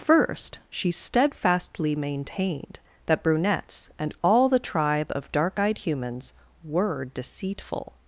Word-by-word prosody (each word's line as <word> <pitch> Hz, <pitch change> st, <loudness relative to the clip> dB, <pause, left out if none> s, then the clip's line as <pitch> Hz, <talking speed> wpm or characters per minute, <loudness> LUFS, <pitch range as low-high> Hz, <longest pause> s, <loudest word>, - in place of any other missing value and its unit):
First, 320 Hz, +1 st, +4 dB
she 180 Hz, -, -1 dB
steadfastly 180 Hz, -, +1 dB
maintained 145 Hz, +3 st, -4 dB, 0.3 s
that 160 Hz, -, +3 dB
brunettes 165 Hz, +5 st, 0 dB
and 155 Hz, 0 st, -4 dB
all 235 Hz, +9 st, +7 dB
the 260 Hz, -, +6 dB
tribe 150 Hz, -, 0 dB
of 140 Hz, -, -6 dB
dark 170 Hz, +7 st, +1 dB
eyed 205 Hz, +2 st, +1 dB
humans 130 Hz, -7 st, -4 dB, 0.3 s
were 160 Hz, -2 st, -1 dB
deceitful. 135 Hz, +10 st, -6 dB
160 Hz, 120 wpm, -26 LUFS, 150-200 Hz, 0.3 s, all